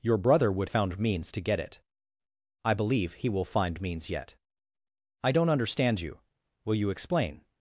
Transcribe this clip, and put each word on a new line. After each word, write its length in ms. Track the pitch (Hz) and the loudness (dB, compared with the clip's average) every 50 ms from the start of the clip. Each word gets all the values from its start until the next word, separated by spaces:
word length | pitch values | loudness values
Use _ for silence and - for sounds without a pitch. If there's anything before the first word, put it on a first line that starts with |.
"Your 160 | - 113 113 | 2 2 2
brother 340 | 101 92 123 143 165 135 104 | 4 4 4 4 4 4 2
would 180 | 95 95 98 | 2 0 -2
found 320 | - - 117 101 92 87 95 | 0 0 0 0 0 -2 -2
means 320 | 110 113 98 85 85 - | 0 0 0 0 -2 -4
to 100 | - 104 | -6 -4
get 180 | 82 101 104 85 | -2 -2 -2 -2
it. 220 | 76 - - - _ _ _ _ _ _ _ _ _ _ _ _ _ _ _ _ - | -2 -8 -12 -20 _ _ _ _ _ _ _ _ _ _ _ _ _ _ _ _ -2
I 80 | 117 107 | 0 0
believe 420 | 104 107 107 135 120 92 82 - | 0 2 0 2 0 0 -2 -4
he 140 | - - 127 | -4 -4 -2
will 160 | 101 95 90 | 0 -2 -2
find 360 | - - 107 95 87 82 80 | 0 0 0 0 0 -2 -4
means 280 | 98 92 85 82 - - | -4 -6 -4 -6 -6 -6
yet." 260 | 85 73 65 - - _ _ _ _ _ _ _ _ _ _ _ _ _ _ _ _ _ - | -6 -8 -8 -12 -20 _ _ _ _ _ _ _ _ _ _ _ _ _ _ _ _ _ -2
"I 80 | 127 | 2
don't 180 | 131 165 165 165 | 2 2 2 4
understand 520 | 156 135 117 - - - 131 123 113 95 | 2 2 0 0 0 2 2 2 2 0
you. 180 | 85 73 - - _ _ _ _ _ _ _ _ _ | -2 -8 -10 -14 _ _ _ _ _ _ _ _ _
Will 100 | 110 107 | -2 0
you 140 | 107 104 101 | 0 0 0
explain?" 560 | 95 - - - 180 165 117 78 67 - _ _ _ _ | 0 -2 -2 -2 0 0 0 -2 -6 -12 _ _ _ _